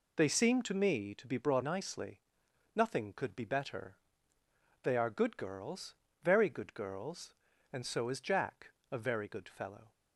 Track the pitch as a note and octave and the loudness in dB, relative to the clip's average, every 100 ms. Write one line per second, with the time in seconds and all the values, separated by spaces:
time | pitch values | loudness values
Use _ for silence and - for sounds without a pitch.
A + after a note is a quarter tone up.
0 | _ - D3+ - A#3 B3+ A#3 G3 G3+ C3 | _ 2 4 6 4 4 0 2 2 2
1 | G2+ G2+ A2+ B2+ D3 C3 C3 F#3 - - | -2 -8 -4 0 4 2 2 -4 -4 -8
2 | G2+ G2+ _ _ _ _ _ G#3 A3+ C#3+ | -10 -10 _ _ _ _ _ 0 2 0
3 | G#2 - B2 F#2+ G#2+ C3+ C3+ G2 G2 - | -4 -6 -6 -4 -2 -2 -2 -10 -10 -18
4 | _ _ _ _ _ _ _ _ D3 B2 | _ _ _ _ _ _ _ _ 0 2
5 | A#2 G#2 A#3 - G2 F#2+ A2 F#3 - _ | 2 2 0 0 -8 -6 -8 -10 -12 _
6 | _ _ E3+ G3+ F#3+ - A2+ - G2 F#2+ | _ _ 4 4 4 0 -10 -6 -6 -4
7 | B2+ E3+ - _ _ _ _ C#3 B2 D3 | -8 -10 -16 _ _ _ _ -10 -4 -2
8 | A#2+ C3+ - F#3+ A#2 _ - _ _ B2+ | -2 -4 0 2 2 _ -20 _ _ -4
9 | A#2 A2+ G#2 G#2+ F2 - G2+ G#2+ A2 _ | 0 -2 -2 -8 -12 -8 -8 -8 -20 _
10 | _ | _